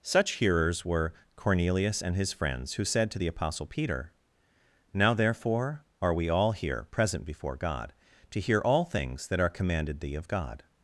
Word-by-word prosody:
Such 195 +2 +4
hearers 85 -5 +3
were 80 -2 0 0.2
Cornelius 95 +3 +2
and 90 -1 -2
his 95 0 0
friends, 65 -8 -3
who 105 - -2
said 110 +1 +3
to - - -6
the 90 -3 -1
apostle 80 0 -4
Peter," 150 - -4 0.8
Now 105 +4 +6
therefore 115 +6 +1 0.2
are 90 -3 +3
we 85 0 -1
all 105 +6 +4
here 100 - -4
present - - 0
before - - -7
God, - - -4 0.4
to 105 - -3
hear 105 +2 +3
all 165 +4 +4
things 65 - -4
that 95 -1 +1
are 85 - +4
commanded 80 -5 -2
thee 70 +1 -6
of 80 +3 -8
God." - - -4
90 Hz, 175 wpm, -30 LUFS, 85-110 Hz, 0.8 s, Now